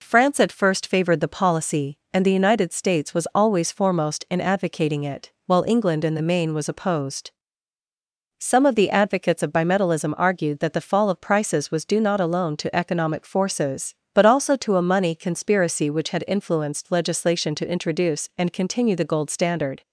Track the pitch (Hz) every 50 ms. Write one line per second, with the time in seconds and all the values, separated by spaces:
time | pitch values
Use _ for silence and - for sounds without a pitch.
0 | - - - 233 254 285 285 - 226 - - - 208 190 190 - - - - 185
1 | 180 175 175 151 165 147 - - 202 180 165 160 - - - 151 139 139 147 _
2 | _ _ - 190 190 196 190 190 190 196 233 226 185 170 - - - 196 180 156
3 | 143 - - 170 165 - _ 196 208 226 208 175 170 - - - 196 190 180 170
4 | 151 151 151 - - _ 180 180 170 180 196 190 - 170 - - 160 151 151 147
5 | 143 143 139 - - - _ _ _ - 185 180 - - 226 240 214 185 160 156
6 | 156 160 160 156 156 165 175 180 165 160 156 156 147 - 151 - - 196 175 151
7 | 139 135 - - _ - _ _ _ _ _ _ _ _ _ _ _ _ _ _
8 | _ _ _ _ _ _ _ _ - - - 254 277 285 233 220 190 - - 196
9 | 208 202 - 180 - 180 165 - 180 151 - 165 165 170 185 202 202 170 165 151
10 | - 151 151 - 175 185 190 175 160 151 147 143 - 160 - 165 - - - 196
11 | 214 202 175 _ - - 202 208 214 - - 151 143 - 160 156 - - 202 220
12 | 220 202 202 202 180 160 175 180 185 160 151 - - - - 175 175 - 185 170
13 | 160 160 156 - - - - 190 196 190 - - 156 139 135 - - - _ _
14 | _ _ _ 202 196 214 247 277 - - 285 254 - 220 196 180 175 175 185 196
15 | 185 165 165 _ - 185 170 - - - 208 202 175 165 - - 160 147 147 160
16 | 151 - - 170 - - 190 202 - - 170 156 151 147 147 - - _ 180 175
17 | 170 - 165 - - 175 170 170 - 190 151 - 165 - 175 175 - 170 156 170
18 | 180 170 147 - - - _ - 180 175 - - 185 185 - 247 247 226 185 170
19 | 170 - 165 151 151 - - - 180 170 175 160 151 135 135 - _ _